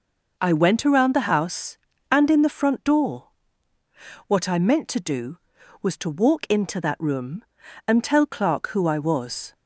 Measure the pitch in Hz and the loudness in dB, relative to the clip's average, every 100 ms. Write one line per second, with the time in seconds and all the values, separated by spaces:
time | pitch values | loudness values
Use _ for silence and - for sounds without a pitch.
0 | _ _ _ _ 180 160 170 226 294 277 | _ _ _ _ 0 4 4 2 2 2
1 | 262 262 202 160 170 - - - _ _ | 2 0 0 0 -2 -8 -14 -18 _ _
2 | _ 277 294 311 302 - 277 269 - 302 | _ 2 4 4 2 0 -2 0 0 0
3 | 254 123 _ _ _ _ _ _ _ _ | 0 -6 _ _ _ _ _ _ _ _
4 | - - _ 196 185 175 180 311 - - | -20 -20 _ -2 0 0 2 2 0 -6
5 | 175 131 120 175 _ _ - - 196 - | -4 -6 -6 -12 _ _ -20 -6 -6 -4
6 | 170 147 240 320 - 208 196 190 156 - | -8 2 2 2 -2 -2 -2 -4 -4 -4
7 | 156 135 123 180 _ _ - - - 233 | -4 -4 -6 -10 _ _ -20 -10 0 0
8 | - 294 294 - 196 147 - 208 170 151 | 2 2 0 -2 -2 -2 -4 -2 -2 -2
9 | 151 147 120 - - _ | -2 -2 -4 -12 -16 _